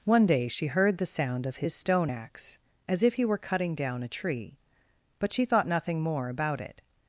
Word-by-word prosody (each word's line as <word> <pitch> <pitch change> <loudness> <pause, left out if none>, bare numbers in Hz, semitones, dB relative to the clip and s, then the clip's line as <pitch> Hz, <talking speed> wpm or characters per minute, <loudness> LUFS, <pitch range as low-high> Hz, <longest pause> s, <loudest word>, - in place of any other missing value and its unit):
One 225 +1 +6
day 135 -10 +3
she 150 +6 -2
heard 190 +5 +3
the 185 - -1
sound 135 -7 0
of 130 0 -5
his 160 +2 0
stone 180 -3 +3
axe, 115 -4 -7 0.3
as 185 +3 +1
if 240 -1 +5
he 255 -1 +1
were 210 -2 +1
cutting 185 -4 -2
down 130 -4 -4
a 125 - -6
tree, 135 - -6 0.6
but 205 0 -2
she 255 - +3
thought 230 -3 +3
nothing 170 -1 -1
more 150 -6 -2
about 150 +2 -2
it. - - -13
165 Hz, 210 wpm, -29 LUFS, 135-190 Hz, 0.6 s, One